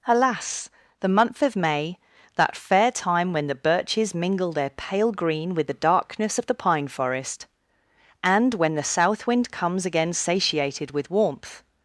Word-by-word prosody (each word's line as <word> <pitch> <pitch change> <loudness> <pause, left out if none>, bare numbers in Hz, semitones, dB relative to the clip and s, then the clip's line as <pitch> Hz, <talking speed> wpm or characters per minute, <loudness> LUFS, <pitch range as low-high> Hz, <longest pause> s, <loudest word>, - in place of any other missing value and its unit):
Alas, 240 +2 +1 0.3
the 190 - 0
month 230 +8 +3
of 275 -6 +2
May, 160 -1 -1 0.4
that - - +3
fair 205 +5 +3
time 175 -5 0
when 150 -2 -1
the 140 -2 -5
birches 180 +6 +1
mingle 180 +1 -1
their 145 -3 -2
pale 200 +10 -1
green 170 -3 -2
with 155 -4 -1
the 140 - -5
darkness 205 - +1
of 245 -1 -3
the 255 - 0
pine 165 -10 0
forest, 130 -1 -4 0.8
and 210 +7 +4
when 160 -6 +1
the 150 -1 -3
south 180 +5 +2
wind 245 0 +1
comes 185 +2 -2
again 170 -1 0
satiated 150 -6 0
with 145 +1 -5
warmth. 190 -7 -1
175 Hz, 160 wpm, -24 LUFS, 155-210 Hz, 0.8 s, and